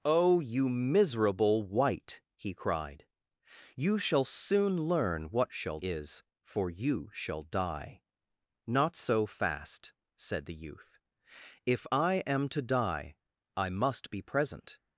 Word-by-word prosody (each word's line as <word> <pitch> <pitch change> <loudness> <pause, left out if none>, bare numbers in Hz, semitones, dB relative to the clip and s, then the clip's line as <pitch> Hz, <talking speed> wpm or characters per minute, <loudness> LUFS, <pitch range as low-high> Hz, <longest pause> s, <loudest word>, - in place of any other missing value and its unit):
'Oh, 175 +4 +6
you 135 -3 0
miserable 115 - +4
wight!' 100 0 0
he - - -7
cried. 75 -4 -4 0.7
'You 190 +11 +2
shall 150 -9 +4
soon 195 +6 +2
learn 125 - +1
what 80 - 0
shall 75 - -5
is, 80 -5 -4 0.2
for 95 -4 -3
you 115 +12 -2
shall 75 - -5
die.' 80 -2 -4 0.6
'Not 140 +8 +2
so 110 -1 +3
fast,' 80 -7 -3 0.2
said 70 - -3
the 85 - -9
Youth. 80 -2 -15 0.7
'If 125 0 +1
I 170 +7 +4
am 140 0 +1
to 145 - -1
die, 115 - -1 0.4
I 95 -1 0
must 120 +8 -1
be 100 -2 -7
present.' 140 +5 -2
115 Hz, 130 wpm, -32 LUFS, 90-145 Hz, 0.7 s, Oh